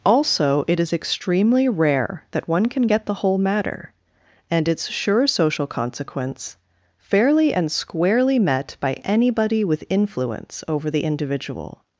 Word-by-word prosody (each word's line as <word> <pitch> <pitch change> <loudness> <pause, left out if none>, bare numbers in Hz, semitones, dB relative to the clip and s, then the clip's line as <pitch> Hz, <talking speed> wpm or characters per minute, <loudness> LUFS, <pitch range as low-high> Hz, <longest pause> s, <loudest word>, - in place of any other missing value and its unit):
Also 160 - +3
it 170 0 +1
is 170 -1 0
extremely 205 +9 +2
rare 160 - 0
that - - -4
one 175 +8 +2
can 250 -2 0
get 215 0 +1
the 205 - -2
whole 190 -1 0
matter, 195 +2 -2 0.6
and 165 -1 +1
its 165 - -1
sure 220 +7 +1
social 155 - +1
consequence, 130 -2 -6 0.4
fairly 285 - +3
and 165 -4 -1
squarely 235 +13 +1
met 135 - 0
by 135 -1 -1
anybody 220 0 +2
with 155 -5 -1
influence 185 - -3
over 155 -1 -2
the 150 0 -1
individual. 150 -3 -5
180 Hz, 140 wpm, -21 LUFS, 150-220 Hz, 0.6 s, Also